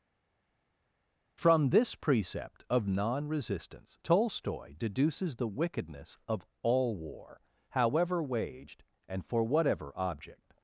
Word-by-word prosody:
From 165 -5 +6
this 230 - +5
precept 115 - -1
of 120 -5 +2
non 115 +10 0
resistance 115 - -5
Tolstoy 180 - +1
deduces 135 - 0
the 120 - -2
wickedness 100 - -5
of - - -3 0.2
all 120 -2 +3
war, 80 -6 -11 0.3
however 165 +8 +2
waged 130 -1 -5 0.2
and 95 -1 -5
for 115 -1 +1
whatever 130 - +1
object. 90 -5 -6
125 Hz, 105 wpm, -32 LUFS, 100-155 Hz, 0.3 s, From